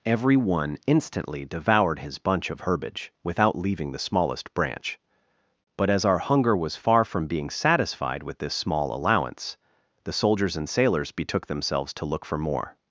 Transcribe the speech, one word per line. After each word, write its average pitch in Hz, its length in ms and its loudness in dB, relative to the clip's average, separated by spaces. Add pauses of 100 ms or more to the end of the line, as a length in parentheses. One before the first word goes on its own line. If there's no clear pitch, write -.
Every 117 320 4
one 85 520 2
instantly 78 580 0
devoured 85 540 2
his 69 180 -10
bunch 92 320 0
of 73 120 -8
herbage, - 520 -4 (100)
without 87 320 2
leaving 85 360 -2
the 67 80 -8
smallest 82 560 0
branch: 65 440 -2 (760)
but 98 140 2
as 101 140 2
our 95 120 6
hunger 120 400 2
was 80 180 -2
far 113 300 4
from 80 220 -2
being 76 240 -4
satisfied 101 720 0
with 71 160 -8
this 73 160 -6
small 73 400 -2
allowance, 73 640 -2 (480)
the 90 80 -6
soldiers 98 440 0
and 76 100 -6
sailors 95 440 0
betook 85 340 -4
themselves 73 480 -6
to - 120 -8
look 76 200 -6
for 78 140 -4
more. 73 360 -4 (160)